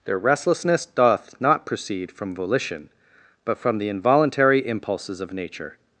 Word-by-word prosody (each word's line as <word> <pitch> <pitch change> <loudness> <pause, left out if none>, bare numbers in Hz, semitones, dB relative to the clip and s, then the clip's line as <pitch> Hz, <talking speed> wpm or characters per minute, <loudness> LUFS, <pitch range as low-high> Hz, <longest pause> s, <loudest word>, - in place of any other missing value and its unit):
Their - - -2
restlessness 170 - +1
doth 125 -7 +2
not - - +3
proceed 90 -3 -6
from 100 -3 -9
volition, 90 0 -4 0.6
but - - -2
from 120 -3 -1
the 105 0 -3
involuntary 135 +5 +4
impulses 100 -3 -6
of 95 - -8
nature. 90 -3 -10
110 Hz, 140 wpm, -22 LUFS, 95-135 Hz, 0.6 s, involuntary